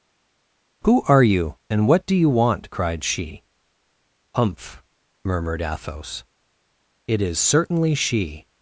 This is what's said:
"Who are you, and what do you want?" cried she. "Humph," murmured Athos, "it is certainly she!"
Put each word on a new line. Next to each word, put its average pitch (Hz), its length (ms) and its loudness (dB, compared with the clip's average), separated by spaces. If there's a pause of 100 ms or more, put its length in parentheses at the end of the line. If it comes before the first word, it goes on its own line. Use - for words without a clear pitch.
(840)
"Who 240 220 4
are 139 160 6
you, 90 320 2 (160)
and 107 160 2
what 165 200 2
do 190 80 0
you 165 140 4
want?" 117 400 0
cried 82 360 -4
she. - 400 -8 (920)
"Humph," - 480 -4 (400)
murmured 82 380 -4
Athos, 76 640 -8 (840)
"it 110 140 0
is 87 180 -2
certainly 165 560 0
she!" 87 520 -4 (160)